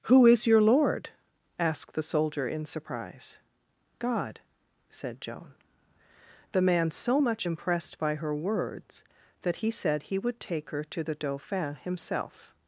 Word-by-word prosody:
"Who 255 +1 +9
is 235 0 +8
your 225 -1 +8
Lord?" 245 +8 +4 0.5
asked 160 -3 -1
the 155 - -1
soldier 150 -3 0
in 155 +4 -4
surprise. 145 - -8 0.6
"God," 240 0 -2 0.5
said - - -8
Joan. - - -10 1.0
The 185 - +4
man 175 -3 +3
so 250 - +2
much 230 -8 +1
impressed 170 -1 -2
by 150 -1 0
her 150 -1 -3
words 190 +9 -4 0.4
that 175 -2 0
he 220 - -1
said 150 -9 -1
he 195 - -2
would 240 +3 -3
take 155 -3 -5
her 150 0 -3
to 160 +1 -5
the 155 0 -3
Dauphin 145 +2 -4
himself. 180 +4 -5
165 Hz, 145 wpm, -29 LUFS, 150-220 Hz, 1.0 s, Who